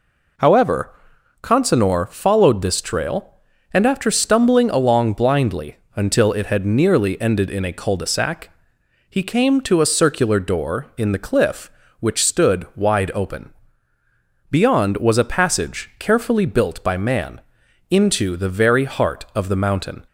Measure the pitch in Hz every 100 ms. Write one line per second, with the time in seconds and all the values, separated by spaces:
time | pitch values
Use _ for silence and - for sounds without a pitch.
0 | _ _ _ _ 143 214 185 71 - -
1 | - _ _ _ - 254 247 139 98 87
2 | 90 - 196 220 175 104 90 - - 82
3 | 71 196 - _ _ _ _ 185 240 277
4 | 226 - - 220 240 247 240 135 127 117
5 | 117 104 123 143 120 90 76 - _ -
6 | 101 123 107 104 101 104 98 113 185 170
7 | 101 95 113 104 95 98 92 82 - 92
8 | 76 - 123 170 - _ _ _ _ _
9 | _ 196 185 233 269 269 - 170 151 -
10 | 160 - 113 104 90 87 71 101 143 -
11 | 104 98 - 269 - - - _ _ _
12 | - - - - 147 90 87 - 104 107
13 | 92 104 95 65 52 _ _ _ _ _
14 | _ _ _ _ _ 143 233 196 101 101
15 | 113 113 113 - 180 - 73 - - _
16 | - 226 - 226 165 - 92 - 95 92
17 | 107 127 69 58 _ _ _ _ _ 185
18 | 202 - 98 87 95 92 113 123 135 -
19 | 101 - - 110 92 95 101 98 - -
20 | -